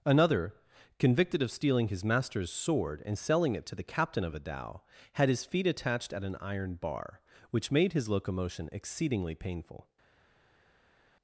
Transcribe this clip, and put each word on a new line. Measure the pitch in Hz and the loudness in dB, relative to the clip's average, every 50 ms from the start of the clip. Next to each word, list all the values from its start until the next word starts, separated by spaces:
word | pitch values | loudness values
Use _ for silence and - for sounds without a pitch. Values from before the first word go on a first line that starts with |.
| _ | _
Another, | 151 135 147 165 170 139 92 82 92 - - _ _ _ - - _ _ | 6 6 6 8 6 4 2 0 -2 -6 -14 _ _ _ -20 -20 _ _
convicted | _ - 127 123 143 180 175 - 160 131 | _ 4 6 6 6 2 2 2 -2 0
of | 113 | -2
stealing | - - 151 143 131 120 117 101 | -2 0 2 2 4 4 2 2
his | 107 90 98 | -2 -2 0
master's | 110 113 131 131 - - 104 90 85 | 2 2 2 0 -2 -4 -4 -4 -2
sword | - - - - 160 123 85 73 76 78 - | -4 -4 -2 0 0 0 0 -2 -4 -6 -4
and | 104 104 - | -6 -6 -4
selling | - - 156 170 175 143 107 | 0 0 2 2 4 2 0
it | 80 - | -2 -4
to | - - | -8 -10
the | - 92 | -10 -10
captain | - - - 160 - - 117 92 | -6 -2 -2 -2 0 0 -2 -2
of | 82 76 | -2 -4
a | 76 | -6
dhow, | 69 82 71 67 60 55 - - _ _ - - - - _ | -8 -8 -8 -6 -8 -10 -12 -14 _ _ -20 -20 -20 -10 _
had | - 143 131 | 2 4 4
his | 131 - - | 4 0 -2
feet | - - 180 190 | -2 -2 0 2
attached | 180 156 - - 127 120 120 - - | 0 -2 0 -2 -2 -2 -2 -4 -6
at | - 101 98 | -6 -4 -4
an | 95 92 | -4 -4
iron | - - 98 101 98 95 92 90 | -6 -6 -4 -4 -2 -4 -4 -4
bar, | 82 - 80 69 50 50 50 - - _ _ - - - _ | -4 -4 -4 -4 -4 -8 -10 -14 -18 _ _ -20 -20 -12 _
which | - 113 - - | -2 -2 0 2
made | 131 147 180 202 156 | 2 4 4 4 2
his | 151 117 107 | -2 0 2
locomotion | 104 98 - - 92 92 92 90 - - 82 73 | 0 0 0 -2 -2 -2 -2 -4 -4 -8 -10 -8
exceedingly | - 101 - - - - 165 151 127 101 90 82 80 | -8 -10 -10 -10 -6 -4 -2 0 0 0 0 -2 -6
painful. | - - 98 87 82 78 _ - - - _ _ _ _ _ _ _ _ _ _ _ _ _ _ _ _ _ _ _ _ _ _ _ _ _ _ _ | -6 -6 -6 -6 -6 -8 _ -16 -18 -18 _ _ _ _ _ _ _ _ _ _ _ _ _ _ _ _ _ _ _ _ _ _ _ _ _ _ _